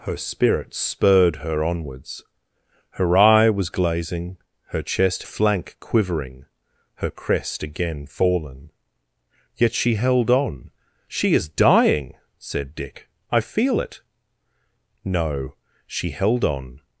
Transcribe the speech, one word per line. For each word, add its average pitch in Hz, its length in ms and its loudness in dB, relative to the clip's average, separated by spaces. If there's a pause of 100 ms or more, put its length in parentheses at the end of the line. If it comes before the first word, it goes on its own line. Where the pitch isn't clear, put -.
Her 95 120 -4
spirit - 560 -2
spurred 92 640 4
her 78 260 -4
onwards. 78 600 -6 (680)
Her 87 240 2
eye 110 360 6
was 98 180 -2
glazing; 87 680 -4 (320)
her 80 120 -4
chest - 420 -2
flank - 580 -2
quivering; 73 680 -2 (500)
her - 140 -4
crest - 520 -4
again 78 440 -6
fallen. 78 640 -2 (880)
Yet 117 180 2
she 117 220 0
held 123 340 2
on. 98 400 0 (380)
"She - 260 0
is 87 140 0
dying!" 110 680 2 (240)
said 69 360 -6
Dick. - 340 -10 (220)
"I 120 100 2
feel 247 400 0
it" - 200 -8 (1040)
No, 76 520 -2 (300)
she - 240 -6
held 110 340 0
on. 65 360 -4 (200)